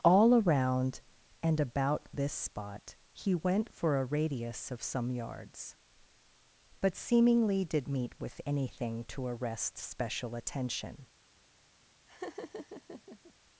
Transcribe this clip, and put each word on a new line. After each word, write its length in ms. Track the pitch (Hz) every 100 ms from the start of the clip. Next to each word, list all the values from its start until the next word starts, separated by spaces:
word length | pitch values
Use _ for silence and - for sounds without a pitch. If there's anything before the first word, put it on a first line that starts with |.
All 380 | 165 190 226 240
around 600 | 196 143 127 127 131 - - - _ -
and 160 | 165 156
about 500 | 135 139 135 151 -
this 220 | - 143
spot 640 | - - - 101 101 - - _
he 220 | - 202
went 340 | 180 185 196 226
for 260 | - 165 139
a 80 |
radius 680 | 131 147 156 131 117 117 -
of 100 | 123
some 300 | - 127 120
yards; 640 | 123 117 104 110 - - - _ _ - _ _ _ _ _ _ -
but 140 | 190
seemingly 680 | - - 233 240 240 220 196
did 240 | 175 151 131
meet 240 | 139 123 -
with 180 | 123 -
anything 600 | - 143 131 - 117 113
to 220 | 120 - 127
arrest 520 | 120 120 113 - -
special 560 | - - 113 - 117
attention. 720 | 117 - 139 127 - 98 - 131 _ _ _ _ _ _ _ _ _ _ - 359 - - 427 - 277 - - - 233 330 _ _